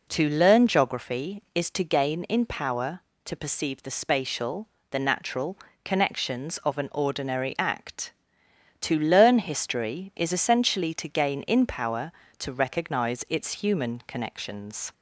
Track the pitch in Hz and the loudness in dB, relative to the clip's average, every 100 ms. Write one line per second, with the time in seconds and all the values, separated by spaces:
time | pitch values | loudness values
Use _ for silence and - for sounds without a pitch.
0 | _ - 151 151 180 226 240 156 127 123 | _ 0 0 6 8 8 8 6 4 0
1 | - 123 151 202 _ 175 170 - 165 151 | -4 -6 -6 -10 _ -4 -2 -4 0 2
2 | 143 165 - 233 233 - 139 120 131 180 | 2 -2 0 0 0 -2 -2 -2 -2 -6
3 | _ _ - 160 147 - 147 135 135 - | _ _ -10 -8 -6 -4 -4 -4 -8 -8
4 | - 139 131 - 120 175 226 _ _ 135 | 0 0 0 -4 -4 -4 -10 _ _ -2
5 | 135 - - 127 151 196 - _ - 190 | 0 0 -4 -4 -6 -8 -20 _ -2 0
6 | 196 - - 123 147 - 151 139 139 147 | 2 0 -6 -6 -6 -4 -4 -2 -4 -2
7 | 143 139 135 131 131 - 185 - - - | -2 -2 -4 -2 -4 -2 -4 -4 -10 -14
8 | - _ _ _ _ _ _ _ - 160 | -14 _ _ _ _ _ _ _ -2 0
9 | 151 180 233 247 175 143 - 123 110 147 | 6 8 8 6 2 -6 -4 -4 -4 -6
10 | 190 - 170 180 - 240 240 202 165 165 | -10 -6 -2 0 2 2 2 0 -2 -4
11 | 156 - 143 139 - 247 247 - 117 113 | -6 -2 0 -2 2 2 2 0 -4 -2
12 | 151 - - _ - 131 131 - 160 143 | -6 -12 -20 _ -10 -2 0 0 -2 0
13 | 120 123 - 160 - - 208 190 120 120 | 0 -2 -4 -4 -4 -4 -2 0 -2 -4
14 | - 123 113 - - 104 104 - - _ | -8 -6 -6 -8 -10 -10 -10 -10 -12 _